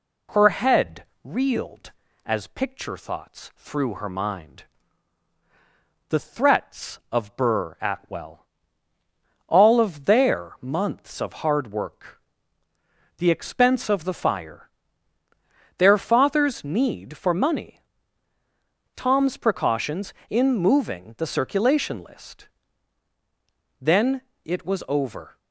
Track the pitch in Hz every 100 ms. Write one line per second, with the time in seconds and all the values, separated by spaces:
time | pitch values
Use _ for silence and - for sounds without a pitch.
0 | _ _ _ 208 208 - 247 226 90 -
1 | - _ 131 190 269 240 80 - - _
2 | _ _ - 110 - - 170 - - 92
3 | - 87 - - - _ - 147 131 92
4 | 98 92 104 95 73 - - _ _ _
5 | _ _ _ _ _ _ _ _ _ _
6 | _ 151 - - 277 208 _ - - -
7 | _ 120 104 - 123 110 85 - 107 98
8 | _ 90 80 82 _ _ _ _ _ _
9 | _ _ _ _ _ 175 214 240 214 147
10 | 139 233 262 87 87 - 127 156 196 -
11 | - - 101 - 156 147 123 104 95 _
12 | - - _ _ _ _ _ _ _ _
13 | _ _ 175 165 - - 247 254 - 202
14 | 156 180 160 98 80 - - _ _ _
15 | _ _ _ _ _ _ _ - 185 202
16 | - 233 277 302 285 - 143 165 269 95
17 | 104 - 185 175 285 262 87 _ _ _
18 | _ _ _ _ _ _ _ _ _ -
19 | 254 269 269 - 226 - 135 113 - 165
20 | 202 - _ 233 269 240 175 285 190 90
21 | 92 - 156 - 131 196 240 294 - 107
22 | 85 - - - - _ _ _ _ _
23 | _ _ _ _ _ _ _ _ 127 190
24 | 247 269 _ _ - 175 160 190 - 143
25 | 131 101 78 _ _